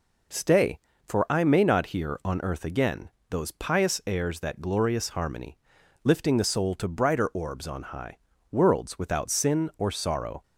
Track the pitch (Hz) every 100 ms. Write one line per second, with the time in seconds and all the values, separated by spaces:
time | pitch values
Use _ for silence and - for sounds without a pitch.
0 | _ _ _ - - 180 143 - _ _
1 | - 104 - 160 165 156 202 98 82 95
2 | 76 71 95 92 95 85 82 95 127 55
3 | - _ _ 87 78 - - 175 190 -
4 | - 92 87 82 80 - 87 98 113 117
5 | - - 82 60 62 - _ _ _ _
6 | - 165 156 127 98 110 95 92 98 85
7 | 131 151 104 92 78 65 76 69 - 65
8 | 58 - _ _ _ 110 180 78 64 -
9 | 90 80 - - 143 151 160 _ 101 -
10 | 90 73 60 53 _